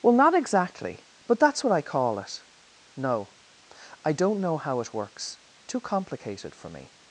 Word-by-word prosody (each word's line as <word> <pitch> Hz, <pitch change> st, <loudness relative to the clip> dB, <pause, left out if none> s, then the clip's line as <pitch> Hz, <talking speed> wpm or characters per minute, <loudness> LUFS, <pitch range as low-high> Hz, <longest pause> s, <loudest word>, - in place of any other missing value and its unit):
Well, 240 Hz, -, +7 dB
not 285 Hz, +7 st, +8 dB
exactly, 205 Hz, -, 0 dB, 0.2 s
but 235 Hz, -1 st, +3 dB
that's 295 Hz, -1 st, +5 dB
what 255 Hz, -, +4 dB
I 160 Hz, -, +3 dB
call 125 Hz, -6 st, 0 dB
it. 100 Hz, -, -9 dB, 0.5 s
No, -, -, -2 dB, 0.7 s
I 155 Hz, -, +2 dB
don't 195 Hz, +6 st, +1 dB
know 170 Hz, -4 st, 0 dB
how 135 Hz, -4 st, -3 dB
it 115 Hz, -1 st, -6 dB
works. 105 Hz, -2 st, -7 dB, 0.3 s
Too 255 Hz, -, -3 dB
complicated 150 Hz, -, -6 dB
for -, -, -16 dB
me. -, -, -17 dB
180 Hz, 170 wpm, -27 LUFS, -, 0.7 s, not